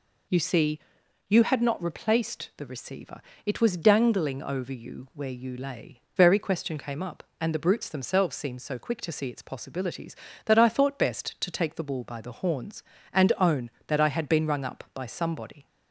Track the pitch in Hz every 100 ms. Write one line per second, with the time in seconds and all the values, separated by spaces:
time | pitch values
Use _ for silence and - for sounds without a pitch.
0 | _ _ _ 175 - 170 151 151 _ _
1 | _ _ _ 220 220 240 233 - 170 -
2 | - 233 226 - - - 123 127 - 135
3 | - - - - - 208 226 175 208 208
4 | 233 202 151 135 - 135 127 127 117 -
5 | 131 151 139 127 127 123 135 117 - 120
6 | _ - 175 208 - 185 - 156 - 143
7 | 180 - - _ 165 156 170 226 - 143
8 | - 190 180 - 135 127 - 127 - 240
9 | - - 131 - - 131 - 165 190 -
10 | 139 - - - - 220 233 - 277 -
11 | 135 110 - - - - 160 - 143 131
12 | 117 117 117 117 185 139 120 - _ -
13 | - 190 185 - 180 143 120 _ - 151
14 | 151 139 151 156 156 143 135 - - -
15 | 127 - 165 156 107 - _ _ _